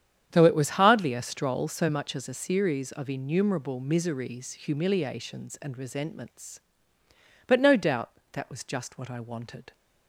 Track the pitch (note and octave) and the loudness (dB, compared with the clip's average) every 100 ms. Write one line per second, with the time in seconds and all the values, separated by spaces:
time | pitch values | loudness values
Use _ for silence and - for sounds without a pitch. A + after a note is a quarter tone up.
0 | _ _ _ F3 E3 D#3 C#3+ - G3 A#3 | _ _ _ 8 8 8 0 6 8 8
1 | E3 A#2+ - - C#3 B2+ D3+ - E3 D3 | 2 -4 -8 -6 -4 -2 -4 -2 0 0
2 | - C#3+ B2 B2+ - F#3 G3+ C#3 C3 - | -4 -10 -10 -12 -2 0 0 -2 -6 -8
3 | C3 C3+ C3+ E3+ G#3 F3+ C3+ B2+ C3+ E3+ | -8 -6 -2 0 2 0 -4 -6 0 0
4 | E3+ C3+ A#2+ B2 B2+ - - C#3+ F3+ G3 | 0 -4 -6 -10 -14 -10 -6 -2 0 0
5 | C3 A#2 - C3 B2 - C#3+ B2 C3 C#3+ | -2 -6 -10 -12 -14 -12 -12 -10 -8 -6
6 | D#3 - A#2+ - - - _ _ _ _ | -8 -10 -16 -16 -20 -20 _ _ _ _
7 | _ _ _ _ - B3+ C#4+ C4 E3+ B2 | _ _ _ _ 2 6 8 6 4 0
8 | A2+ _ _ - - C3 - C3+ - - | -4 _ _ -10 -10 -12 -8 -8 -8 -12
9 | B2+ B2 A#2 A#2 A#2 B2+ - _ _ _ | -10 -10 -10 -10 -10 -16 -20 _ _ _